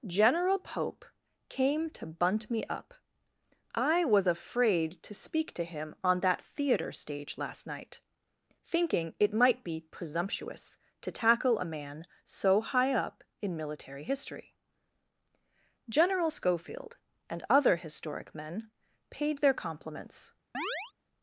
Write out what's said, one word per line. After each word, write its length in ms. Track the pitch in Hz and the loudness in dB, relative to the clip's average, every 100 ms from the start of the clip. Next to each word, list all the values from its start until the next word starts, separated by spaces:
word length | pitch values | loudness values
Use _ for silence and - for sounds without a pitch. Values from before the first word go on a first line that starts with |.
General 520 | 190 175 214 330 359 392 | -2 4 4 4 2 0
Pope 480 | - - 151 - - _ _ _ _ | -2 -2 -2 -4 -20 _ _ _ _
came 440 | - 262 302 320 | 0 2 2 -2
to 160 | - 165 | -4 -8
bunt 420 | 165 180 214 - | 0 2 2 -2
me 140 | 226 | -4
up 320 | - - - - _ _ _ _ _ _ _ | -2 -8 -8 -20 _ _ _ _ _ _ _
I 280 | - 269 339 | -2 2 2
was 220 | 330 208 | 6 6
afraid 800 | 185 165 - 240 240 175 160 - | 4 0 -4 2 4 4 0 -4
to 100 | - | -8
speak 400 | 202 - 311 311 | -6 -2 -2 -2
to 100 | - | -4
him 300 | 165 160 156 - | -6 -6 -8 -2
on 180 | 180 180 | 2 4
that 200 | 185 - | 2 0
theatre 500 | - - 285 226 160 | -4 -2 2 2 0
stage 460 | - - 147 143 - | -4 -6 -6 -6 -4
last 300 | 139 - - | -4 -4 -8
night, 340 | 143 - - _ _ _ _ _ _ | -10 -10 -16 _ _ _ _ _ _
thinking 480 | - 330 339 180 165 - | -2 0 2 0 -2 0
it 120 | 208 | 2
might 320 | 208 254 - | 6 4 4
be 220 | 180 160 _ | -4 -6 _
presumptuous 840 | - 160 156 190 - - - - - _ _ | -10 -4 -4 -4 -4 -8 -10 -12 -14 _ _
to 100 | - | -10
tackle 480 | - 226 233 262 233 | 0 2 4 2 0
a 60 | |
man 420 | 165 156 143 151 170 _ | -2 -6 -8 -12 -14 _
so 360 | - - 196 196 | -14 0 4 4
high 320 | 220 254 262 | 4 0 2
up 300 | 240 165 _ - _ | 0 -2 _ -20 _
in 120 | 196 | -4
military 480 | 165 151 151 - 139 | -2 -4 -6 -8 -10
history. 520 | 165 269 - - - _ _ _ _ _ _ _ _ _ _ _ _ _ - | -4 -4 -4 -10 -14 _ _ _ _ _ _ _ _ _ _ _ _ _ -2
General 440 | 285 359 381 330 | 2 4 2 0
Schofield, 680 | - 180 175 - - - - _ _ _ | 0 0 0 -4 -10 -12 -16 _ _ _
and 140 | - - | -10 4
other 260 | 269 269 170 | 6 6 2
historic 580 | 160 - 160 143 - | -2 -6 -4 -8 -8
men, 360 | 156 151 180 220 _ _ _ _ | -12 -8 -8 -10 _ _ _ _
paid 300 | - 294 285 | -4 -2 2
their 140 | 285 | 2
compliments. 760 | 262 170 156 156 147 90 - - _ _ 262 359 587 880 _ _ _ | 2 -6 -8 -8 -10 -10 -12 -12 _ _ -8 -4 -6 -8 _ _ _